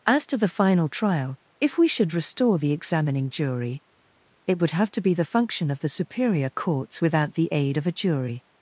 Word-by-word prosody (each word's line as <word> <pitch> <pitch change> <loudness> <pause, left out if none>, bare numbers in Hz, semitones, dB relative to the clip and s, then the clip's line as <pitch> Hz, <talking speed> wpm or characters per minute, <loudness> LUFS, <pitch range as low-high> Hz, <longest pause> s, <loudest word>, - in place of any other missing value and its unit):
As 280 +6 +5
to 270 - -1
the 215 -3 +2
final 185 -2 +3
trial, 150 - -1 0.2
if 295 +1 +1
we 335 0 +7
should 220 - +2
restore 190 +6 +2
the 150 -2 0
examining 150 -4 -1
jury, 130 -1 -4 0.6
it 185 -1 +1
would 165 -3 +2
have 205 +5 +1
to - - -3
be 190 -4 +3
the 170 0 0
function 205 -3 0
of 140 0 -4
the 155 - -2
superior 185 - -1
courts 135 -1 -4
without 160 -3 +1
the 165 0 0
aid 140 0 0
of 150 +3 -1
a - - 0
jury. 130 - -2
165 Hz, 200 wpm, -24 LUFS, 140-200 Hz, 0.6 s, we